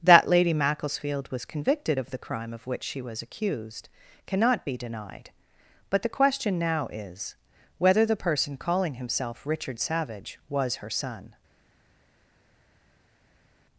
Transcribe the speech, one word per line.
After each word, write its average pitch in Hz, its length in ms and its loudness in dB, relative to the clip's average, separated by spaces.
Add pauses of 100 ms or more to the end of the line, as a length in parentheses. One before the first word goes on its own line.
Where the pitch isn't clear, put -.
That 170 240 10
Lady 175 260 4
Macclesfield 147 760 -2
was 127 160 -6
convicted 151 540 0
of 127 140 -4
the 127 80 -6
crime 113 340 -8
of 113 140 -12
which 127 180 -4
she - 160 -6
was 117 200 -8
accused, 123 680 -6 (380)
cannot 208 380 2
be 127 140 -4
denied; 113 540 -10 (580)
but 190 140 2
the 226 60 -2
question 240 500 2
now 160 340 0
is, 98 420 -10 (440)
whether 190 260 6
the 214 120 0
person 147 400 -2
calling 175 380 0
himself 120 520 -6
Richard 143 320 -4
Savage 131 600 -6 (120)
was 135 260 0
her 107 140 -10
son. 107 460 -8 (2500)